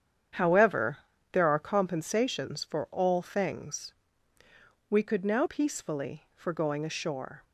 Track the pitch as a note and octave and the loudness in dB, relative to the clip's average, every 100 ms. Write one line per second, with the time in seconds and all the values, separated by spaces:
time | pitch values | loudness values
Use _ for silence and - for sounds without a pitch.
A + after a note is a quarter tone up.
0 | _ _ _ - F3 F3+ G#3+ C#3+ A2+ C#3+ | _ _ _ 0 4 6 6 4 -2 -4
1 | _ _ _ F#3 E3 D3 - G#3 F#3 E3+ | _ _ _ 2 4 2 2 0 2 -2
2 | - G#3+ B3+ - - C#3+ - D#3 - - | -2 0 0 -2 -8 -10 -6 -6 -4 0
3 | F#3 F3+ - G3+ F3+ B2 - - - _ | 2 2 -2 -2 -2 -4 -8 -10 -10 _
4 | _ _ _ _ - - - _ _ G#3 | _ _ _ _ -20 -20 -20 _ _ 0
5 | G#3 G#3 G3 A3 E4+ - D4 - - D3 | 2 -2 0 0 0 0 -2 -2 -6 -6
6 | C#3 D3+ _ _ F3+ E3 D3+ D3 D#3 - | -6 -10 _ _ -6 -2 0 0 -4 -4
7 | F3 C3+ - D3 _ | -4 -6 -8 -14 _